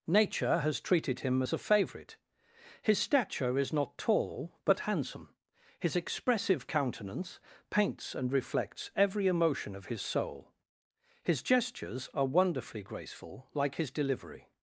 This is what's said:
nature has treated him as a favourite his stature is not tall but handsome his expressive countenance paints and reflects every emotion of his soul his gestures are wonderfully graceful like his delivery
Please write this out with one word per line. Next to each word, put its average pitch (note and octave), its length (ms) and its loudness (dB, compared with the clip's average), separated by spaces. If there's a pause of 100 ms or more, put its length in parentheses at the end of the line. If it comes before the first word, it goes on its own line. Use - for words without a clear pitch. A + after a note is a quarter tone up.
nature E3 520 2
has D3 220 0
treated D3+ 420 0
him C3 220 0
as B2+ 120 -2
a D#3 60 -2
favourite - 580 0 (680)
his G#3+ 160 4
stature C3+ 580 2
is C#3 160 0
not C#3+ 240 0
tall B2+ 560 0 (120)
but - 160 4
handsome D#3 540 -4 (440)
his E3+ 180 0
expressive F#3+ 680 0
countenance C3 760 -2 (300)
paints - 440 0
and B2+ 160 0
reflects B2+ 640 -2
every G3 320 2
emotion E3 480 2
of F#2+ 120 -10
his A2 140 -4
soul D2+ 520 -4 (680)
his D#3+ 200 0
gestures B2+ 680 0
are C#3 120 2
wonderfully C#3 580 0
graceful F2+ 720 -10
like C#3+ 220 0
his D3+ 140 -2
delivery C3 600 -4 (140)